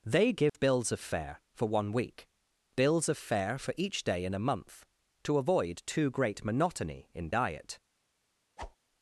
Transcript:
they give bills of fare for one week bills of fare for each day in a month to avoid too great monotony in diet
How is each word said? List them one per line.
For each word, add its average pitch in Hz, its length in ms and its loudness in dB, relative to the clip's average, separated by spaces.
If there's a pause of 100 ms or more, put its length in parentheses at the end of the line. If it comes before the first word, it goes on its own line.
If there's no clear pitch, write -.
they 190 300 4
give 147 300 2
bills 127 320 2
of 104 60 -4
fare 76 420 -6 (120)
for - 140 -2
one 107 240 0
week 107 360 -4 (480)
bills 151 340 4
of 151 80 0
fare 107 400 -2
for - 200 -6
each 196 260 -4
day 90 220 0
in 95 100 -2
a 95 40 -2
month 113 460 -4 (380)
to 147 160 2
avoid 131 480 0
too 147 240 2
great 113 340 -2
monotony 107 720 -2
in 82 160 -6
diet 107 500 -4 (1200)